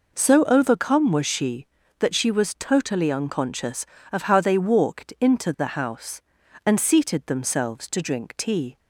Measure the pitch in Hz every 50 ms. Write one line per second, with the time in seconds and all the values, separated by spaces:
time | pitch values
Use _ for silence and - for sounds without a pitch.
0 | _ _ _ - - - 269 302 302 - 247 269 277 277 240 - - - 262 302
1 | 311 233 160 147 147 - - - 147 127 120 120 - _ _ _ _ _ _ _
2 | - - - - - 233 208 208 208 - - _ - - - 180 - - 202 185
3 | 165 151 139 135 143 143 - - 135 127 175 - - 120 123 - - _ - -
4 | - - - 190 - - 202 190 180 196 190 190 185 202 233 214 156 113 - -
5 | - - - _ 247 254 262 233 - 175 143 - 147 127 - 147 135 117 113 -
6 | - - - - _ _ _ _ _ _ _ - _ 214 214 202 - - - 320
7 | 285 - - 147 _ - 143 131 127 - - 143 123 117 113 - - - - 185
8 | 160 - 139 120 113 - - - - 226 220 175 135 123 - _ _